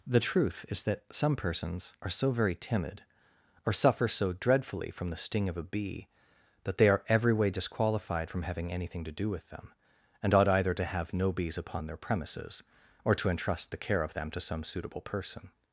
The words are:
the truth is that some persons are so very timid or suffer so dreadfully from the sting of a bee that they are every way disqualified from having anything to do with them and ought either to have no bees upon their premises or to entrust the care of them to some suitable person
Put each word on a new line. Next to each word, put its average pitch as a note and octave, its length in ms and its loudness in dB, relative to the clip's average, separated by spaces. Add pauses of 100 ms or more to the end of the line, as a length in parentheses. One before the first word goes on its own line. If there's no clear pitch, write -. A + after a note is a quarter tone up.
the B2 140 4
truth A2+ 500 0
is - 140 -4
that - 280 -2
some D3 240 2
persons E2+ 640 -4
are - 80 -6
so C3 220 0
very A2+ 240 2
timid - 480 -4 (640)
or G#2+ 80 2
suffer B2+ 340 4
so F#2+ 260 0
dreadfully G2 560 0
from F2+ 200 -6
the E2 80 -6
sting G#2 300 -2
of F2 100 -4
a E2+ 60 -6
bee F#2 440 -6 (560)
that - 160 -4
they G#2+ 100 10
are G2 180 4
every A2 260 4
way G#2+ 180 2
disqualified F#2 760 -2
from F2+ 140 -4
having E2+ 280 -4
anything F2 320 -4
to D#2 80 -6
do F2+ 180 -4
with - 200 -6
them - 240 -16 (500)
and G2 100 6
ought G2 140 8
either F#2 260 4
to F2 120 0
have F2 280 -4
no F#2 180 2
bees F2 260 -4
upon E2 280 -6
their D#2 120 -8
premises - 680 -6 (400)
or A2 120 4
to - 140 0
entrust F2 420 -2
the - 60 -6
care F#2 260 0
of D2+ 100 -4
them D#2+ 180 -6
to F2 100 -6
some D#2+ 220 -4
suitable E2+ 380 -6
person - 500 -8 (220)